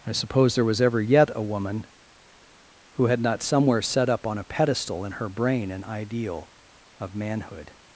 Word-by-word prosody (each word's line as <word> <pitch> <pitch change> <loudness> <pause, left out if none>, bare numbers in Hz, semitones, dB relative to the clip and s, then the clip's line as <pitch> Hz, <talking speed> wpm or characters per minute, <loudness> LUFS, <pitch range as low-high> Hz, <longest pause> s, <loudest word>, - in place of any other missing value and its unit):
I 110 - -6
suppose 125 +2 +3
there 120 - +3
was 110 +2 +1
ever 120 -2 +3
yet 145 +7 +6
a 110 - -4
woman 105 0 -5 1.1
who 130 - +2
had 120 0 +2
not 115 -3 -1
somewhere 140 -6 +3
set 125 +5 +1
up 115 -2 -1
on 105 -1 -3
a 100 - -8
pedestal 125 - -1
in 100 - -9
her 115 +1 -6
brain 115 0 -1
an 95 +1 -9
ideal 110 +1 -7 0.5
of 95 +1 -10
manhood. 105 0 -8
115 Hz, 180 wpm, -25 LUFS, 105-125 Hz, 1.1 s, yet